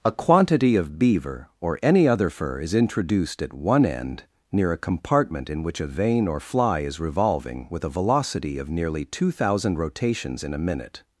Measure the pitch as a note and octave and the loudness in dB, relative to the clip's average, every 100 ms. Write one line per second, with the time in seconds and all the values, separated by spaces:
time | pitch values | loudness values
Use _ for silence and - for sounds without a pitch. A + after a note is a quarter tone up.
0 | A2+ - - F3 F#3+ D3+ B2+ G#2+ D#2 D2+ | 0 0 4 6 6 4 4 4 0 2
1 | B2 F#2 C#2 B1+ - _ E2+ D#2+ B2+ F#3+ | 2 4 0 -10 -14 _ -4 0 4 6
2 | D3+ A#2 F2+ - D2 C2 D#2+ A2 A2+ - | 6 4 0 -2 -6 -4 0 2 2 0
3 | E2+ G2+ D#2+ - D#2 C2+ E2 C3+ A2 B1 | 0 0 0 -6 -8 -4 0 2 2 0
4 | B1+ B1+ _ _ _ G2 F2+ E2+ - F2 | -8 -10 _ _ _ 0 0 -2 -4 -4
5 | - C#3+ - D#2 C2 D#2 E2 - D2+ C#2 | 2 0 2 -6 -6 -4 -4 -6 -6 -2
6 | A2 A#2 G2 D2+ - B2+ A#2 E2 C#2+ D2 | 2 2 0 -2 -4 0 0 0 -4 -4
7 | D#2+ D2+ G#2+ D#2 B1 B1+ B1 E2 D#2+ D#2 | -4 0 0 0 -4 -10 -8 -6 -4 -2
8 | G2 C#3+ C3+ - D#2 C#2 C#2 E2 E2 D#2 | 0 0 0 -6 -6 -6 -4 -2 -2 -4
9 | C#2+ - F3+ - G#2+ G2+ G#2 D#2+ D#2+ - | -6 -2 -2 0 0 0 0 0 -4 -2
10 | A#2+ A2+ C2 B1+ D2 D2 F2 D2 A1+ - | -2 -2 -6 -8 -6 -2 -2 -4 -8 -18
11 | _ _ | _ _